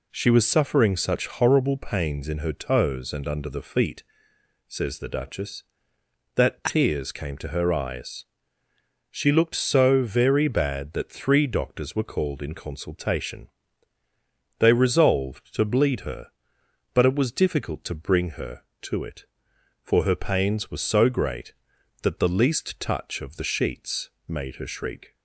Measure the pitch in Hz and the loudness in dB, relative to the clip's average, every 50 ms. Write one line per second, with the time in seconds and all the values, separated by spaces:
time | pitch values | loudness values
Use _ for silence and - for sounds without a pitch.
0 | _ _ - - - 123 117 120 113 - - 160 143 - - 143 117 101 92 90 | _ _ -10 0 2 6 6 6 4 4 2 0 0 2 2 4 4 4 2 0
1 | - - 90 - - - - - 123 120 139 135 127 139 139 135 - - - 95 | -2 -2 -2 -2 -4 -10 -2 2 4 4 4 4 4 0 -4 -4 -4 -4 -2 0
2 | 85 78 71 73 67 76 76 76 76 80 76 _ - - 131 123 90 73 67 65 | 0 0 -2 -4 -4 -4 -6 -4 -4 -4 -4 _ -4 0 2 2 2 2 -2 -4
3 | 64 - - 71 69 73 73 76 69 71 65 71 - - - 127 113 78 - - | -6 -8 -8 -6 -4 -4 -4 -4 -6 -6 -6 -8 -10 -4 0 0 0 0 -2 -10
4 | _ _ _ _ _ _ _ _ _ _ _ _ _ _ - - 80 69 69 - | _ _ _ _ _ _ _ _ _ _ _ _ _ _ -6 -4 -4 -4 -4 -8
5 | - - 65 67 64 - - - 101 - - - _ _ _ _ _ _ _ _ | -8 -6 -6 -6 -6 -8 -8 -10 -10 -10 -10 -16 _ _ _ _ _ _ _ _
6 | _ _ _ _ _ _ _ - 123 117 - _ _ - - 156 147 98 73 71 | _ _ _ _ _ _ _ 2 2 2 2 _ _ -2 0 2 2 2 0 -2
7 | 67 - - - 76 71 69 67 - 73 78 87 87 87 85 73 67 64 65 64 | -4 -8 -10 -8 -8 -8 -8 -8 -8 -4 -2 0 0 2 0 0 -2 -4 -8 -10
8 | 62 - - - - _ _ _ _ _ _ _ _ _ _ _ _ _ _ _ | -12 -14 -16 -18 -20 _ _ _ _ _ _ _ _ _ _ _ _ _ _ _
9 | _ _ - - - 147 143 160 165 - - - - - - 135 131 131 135 135 | _ _ -12 0 0 2 4 4 2 0 -4 -8 -4 2 4 4 6 6 4 2
10 | 127 110 98 120 123 131 139 143 151 147 - 87 76 71 69 69 71 73 - 78 | 0 0 2 2 4 4 4 2 0 0 0 0 0 0 -2 -4 -8 -6 -4 -6
11 | - _ - - - - 139 147 151 131 101 85 67 - _ - 76 - - - | -6 _ -10 -6 0 2 4 4 2 2 -2 -2 -2 -4 _ -10 -10 -4 -4 -4
12 | 87 - - 87 76 73 71 67 71 73 85 - - 78 71 - - 85 80 - | -4 -2 -2 -2 -2 -2 -4 -6 -8 -8 -8 -8 -10 -10 -10 -10 -12 -14 -12 -6
13 | - 110 92 76 - - - 55 58 - _ _ _ _ _ _ _ _ _ _ | -4 -2 -2 -2 -4 -6 -10 -12 -16 -20 _ _ _ _ _ _ _ _ _ _
14 | _ _ _ _ _ _ _ _ _ _ _ _ 110 117 120 120 127 123 120 165 | _ _ _ _ _ _ _ _ _ _ _ _ 6 6 6 6 4 4 4 6
15 | 160 127 82 69 67 65 65 - _ _ - - 110 107 113 131 147 143 135 107 | 6 6 4 2 -2 -6 -8 -14 _ _ -2 -2 0 2 2 2 2 2 0 -4
16 | - - 64 57 58 - _ _ _ _ _ _ _ _ _ _ _ _ _ 123 | -6 -8 -8 -8 -12 -18 _ _ _ _ _ _ _ _ _ _ _ _ _ 4
17 | 123 131 139 147 139 120 _ - 190 180 - 147 - - 80 - _ - 85 76 | 6 6 4 2 -2 -2 _ 2 2 2 2 -2 -4 -4 -8 -8 _ -8 -8 -6
18 | - - 95 90 87 85 - - 67 62 60 - _ _ _ _ - - - 92 | 2 2 2 4 2 0 -6 -8 -10 -10 -10 -14 _ _ _ _ -8 -6 -4 -4
19 | 67 55 - - - _ _ _ _ _ _ _ _ _ _ _ _ - - 90 | -4 -6 -10 -16 -20 _ _ _ _ _ _ _ _ _ _ _ _ 2 2 2
20 | 82 98 90 - - - 98 95 95 101 107 107 - - 76 76 - - - 107 | 4 2 0 0 0 -2 0 0 0 0 -2 -2 -6 -8 -8 -8 -6 0 2 4
21 | 113 127 123 95 76 67 62 60 - - _ _ _ _ _ _ _ _ _ _ | 4 4 2 0 -2 -2 -4 -8 -12 -16 _ _ _ _ _ _ _ _ _ _
22 | - 98 85 _ 92 87 90 95 120 147 160 - - - - _ - - 92 - | -2 -2 0 _ 0 0 4 2 2 2 2 -2 -6 -8 -12 _ -6 -4 -4 -4
23 | - - - - 69 69 - - - - - - 127 80 60 _ _ - - - | -6 -10 -10 -10 -10 -10 -10 -8 -6 -6 -2 -2 -2 -2 -4 _ _ -10 -8 -8
24 | - _ _ _ _ - 82 76 69 67 - - - 67 - - - 64 57 - | -10 _ _ _ _ -8 -6 -6 -6 -8 -8 -10 -10 -10 -8 -8 -8 -8 -8 -10
25 | - - _ _ | -18 -20 _ _